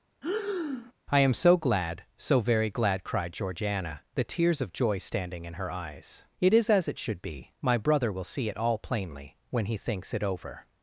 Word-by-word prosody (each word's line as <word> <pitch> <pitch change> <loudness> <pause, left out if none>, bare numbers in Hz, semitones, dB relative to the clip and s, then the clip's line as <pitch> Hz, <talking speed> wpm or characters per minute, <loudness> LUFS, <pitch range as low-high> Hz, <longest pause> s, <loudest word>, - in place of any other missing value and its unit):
"I 140 -1 +6
am 135 -2 +6
so 175 +6 +8
glad, 95 - -1 0.2
so 135 -4 +3
very 110 -2 +2
glad," 100 -4 0
cried 85 -1 -3
Georgiana, 95 -5 -3
the - - +1
tears 170 -3 +1
of 130 - -3
joy 110 -6 +1
standing 90 -3 -4
in 85 - -10
her 95 -1 -5
eyes. 85 -5 -5
"It 185 +3 +5
is 225 -1 +6
as 200 -5 +5
it - - -4
should 110 -8 -3
be. 75 -9 -9
My 120 -1 +3
brother 125 -3 +2
will 95 -1 -5
see 130 -6 -1
it 105 -1 -5
all 115 0 +1
plainly, 85 - -6
when 115 -4 -1
he 110 0 -3
thinks 100 -5 -4
it - - -2
over. 95 -3 -5
105 Hz, 195 wpm, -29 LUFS, 90-125 Hz, 0.2 s, so